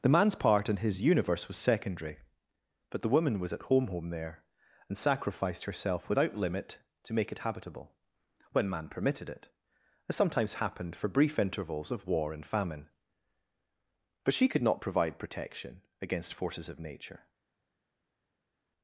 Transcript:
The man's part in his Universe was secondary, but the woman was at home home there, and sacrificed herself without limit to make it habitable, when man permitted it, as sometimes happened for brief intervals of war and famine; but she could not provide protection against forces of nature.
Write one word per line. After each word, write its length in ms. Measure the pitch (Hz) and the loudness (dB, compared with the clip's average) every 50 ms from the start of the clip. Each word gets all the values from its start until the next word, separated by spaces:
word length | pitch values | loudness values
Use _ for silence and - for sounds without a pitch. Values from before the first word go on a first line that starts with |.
| - | 6
The 60 | 127 | 6
man's 240 | 147 170 202 214 202 | 6 6 6 4 2
part 340 | - - 123 107 101 - | 4 4 4 4 4 4
in 100 | - 104 | 0 -2
his 260 | 92 113 110 95 92 101 | 0 0 0 0 2 4
Universe 440 | 151 180 147 - - 87 - - | 4 4 4 4 2 0 -2 -2
was 100 | - - | -2 0
secondary, 600 | - - 127 117 107 - 101 90 78 80 78 76 - - _ _ _ _ _ _ _ _ _ _ _ _ _ | 2 4 4 4 2 0 -6 -6 -4 -6 -8 -10 -10 -18 _ _ _ _ _ _ _ _ _ _ _ _ _
but 140 | - 113 - | -8 -4 0
the 60 | 113 | 2
woman 300 | 120 156 170 147 110 95 | 2 4 4 2 0 0
was 140 | 90 87 90 | -2 -4 -4
at 80 | - - | -6 2
home 240 | - 135 131 131 | 4 4 4 4
home 220 | 98 95 87 82 85 | 2 -4 -4 -4 -4
there, 340 | 85 82 80 80 78 - _ _ _ _ _ _ _ _ _ _ | -4 -4 -6 -8 -10 -14 _ _ _ _ _ _ _ _ _ _
and 80 | 101 | 0
sacrificed 680 | - - 147 135 135 - 104 - - - 92 90 - - | 2 2 2 2 2 0 -4 -2 0 -2 -2 -2 -4 -6
herself 440 | - 98 - - 101 90 87 - - | -4 -4 -2 0 0 -2 -2 -2 0
without 240 | 104 131 156 - - | 2 2 2 0 0
limit 460 | 104 101 87 87 95 - - - - _ _ _ _ _ | -2 -2 -2 -2 -4 -6 -6 -12 -14 _ _ _ _ _
to 100 | - 113 | -2 -2
make 180 | 113 104 - | -2 -2 -2
it 80 | 104 - | -4 -4
habitable, 540 | - 117 104 - - 90 78 - 73 - _ _ _ _ _ _ _ _ _ _ _ _ | -4 -4 -4 -4 -10 -10 -12 -12 -16 -16 _ _ _ _ _ _ _ _ _ _ _ _
when 160 | - 135 107 | 0 0 0
man 220 | 98 92 82 80 76 | 2 -2 -4 -6 -8
permitted 400 | - 92 95 131 143 - 87 76 | -6 -2 -2 0 0 -2 -8 -10
it, 200 | 71 - - _ _ _ _ _ _ _ _ _ _ _ _ - | -12 -14 -16 _ _ _ _ _ _ _ _ _ _ _ _ 0
as 60 | - | 2
sometimes 400 | - 208 170 - 131 113 104 - | 4 4 4 4 0 0 0 0
happened 400 | - 113 98 - - 90 85 85 | -2 -2 -4 -4 -6 -8 -8 -4
for 120 | - - | -4 -4
brief 300 | 104 - 131 151 147 151 | 0 4 4 2 4 4
intervals 540 | - 104 95 - 107 90 80 80 76 78 - | 0 0 0 0 -4 -4 -4 -4 -4 -4 -4
of 160 | 123 107 - | -6 -6 -2
war 260 | 90 90 80 76 76 78 | 0 0 0 0 -2 -6
and 140 | 76 76 | -8 -8
famine; 420 | - - 107 98 87 78 73 73 _ _ _ _ _ _ _ _ _ _ _ _ _ _ _ _ _ _ _ _ _ _ _ _ _ _ _ _ | -4 -2 -2 -2 -2 -6 -8 -12 _ _ _ _ _ _ _ _ _ _ _ _ _ _ _ _ _ _ _ _ _ _ _ _ _ _ _ _
but 100 | 135 135 | 0 4
she 140 | - 254 | 4 2
could 160 | 254 - 147 | 2 2 2
not 180 | 123 113 - - | 2 2 2 2
provide 380 | - 101 85 90 85 82 78 - | -2 0 2 2 2 2 -2 -8
protection 640 | - - - 85 73 - - - - 69 60 90 _ _ _ _ | -10 -8 -6 -8 -8 -8 -10 -12 -12 -12 -14 -16 _ _ _ _
against 320 | 98 90 - 87 85 - | -6 -4 -4 -2 -2 -4
forces 380 | - - 95 85 - 90 82 85 | -4 -2 -4 -4 -4 -4 -8 -8
of 100 | 78 73 | -10 -10
nature. 460 | 80 78 69 - - - - - _ _ _ _ _ _ _ _ _ _ _ _ _ _ _ _ _ _ _ _ _ _ _ _ _ _ _ _ _ _ _ _ | -10 -12 -10 -12 -14 -16 -16 -18 _ _ _ _ _ _ _ _ _ _ _ _ _ _ _ _ _ _ _ _ _ _ _ _ _ _ _ _ _ _ _ _